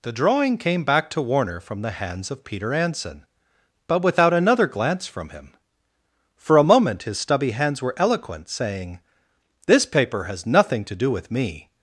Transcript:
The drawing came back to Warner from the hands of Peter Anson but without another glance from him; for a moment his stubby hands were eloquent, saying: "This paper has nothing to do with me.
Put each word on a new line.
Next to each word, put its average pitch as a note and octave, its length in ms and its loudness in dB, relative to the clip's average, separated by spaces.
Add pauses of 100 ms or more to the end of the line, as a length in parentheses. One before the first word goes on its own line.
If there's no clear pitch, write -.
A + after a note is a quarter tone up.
The A#2 80 -8
drawing A#3 460 0
came F3 260 -2
back C#3+ 280 0
to D#3+ 100 -4
Warner A#2 380 -2
from G2+ 240 -10
the A2 80 -4
hands F#2 400 -8
of C#3 120 -12
Peter G#2+ 300 -6
Anson D3+ 520 -6 (640)
but F3 160 0
without E3+ 280 4
another F#3+ 360 4
glance D3 380 -2
from D#2+ 240 -12
him; C#2+ 240 -16 (840)
for D#3 200 4
a D3 60 8
moment D#3 440 4
his G#2+ 140 -6
stubby C3+ 340 0
hands C#3+ 300 -4
were B2+ 140 -4
eloquent, F3 520 -2
saying: F#2 520 -6 (680)
"This B3+ 180 4
paper A2+ 400 0
has F#2+ 220 -8
nothing B2 380 2
to G#2 100 -10
do B2+ 160 0
with G2+ 220 -6
me. G#2 360 -4 (140)